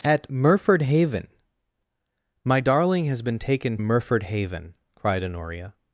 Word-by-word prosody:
"At 145 -3 +2
Murford 165 +7 +4
Haven! 150 +3 +1 1.2
my 130 +1 +3
darling 155 +6 +2
has 130 -4 -3
been 115 -1 -4
taken 130 -2 -2
Murford 115 0 0
Haven!" 90 -5 -7 0.2
cried 95 -3 -2
Honoria. 85 +2 -10
125 Hz, 120 wpm, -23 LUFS, 100-145 Hz, 1.2 s, Murford